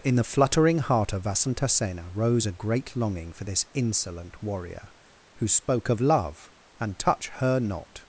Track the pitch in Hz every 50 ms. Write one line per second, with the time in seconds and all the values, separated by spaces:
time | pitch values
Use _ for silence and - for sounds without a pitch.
0 | - 139 123 120 117 - - 143 139 131 - 160 156 165 165 165 135 - 131 113
1 | 104 - 101 95 90 104 98 - - 135 123 - 139 127 - - 120 95 90 87
2 | 82 87 90 104 113 120 120 120 110 107 87 - - 107 113 127 139 - - 123
3 | 117 107 95 87 82 85 80 - 101 101 95 - - - - 135 123 113 101 -
4 | - 95 87 85 87 87 - - 107 104 101 92 87 87 85 85 - - - _
5 | _ - - _ _ _ _ - 117 104 - - - - 131 117 - - 120 104
6 | 123 143 160 135 90 73 78 - - - _ _ _ _ _ - - 107 95 -
7 | - - - - - - - - 131 127 131 131 120 104 95 78 - - - -
8 | -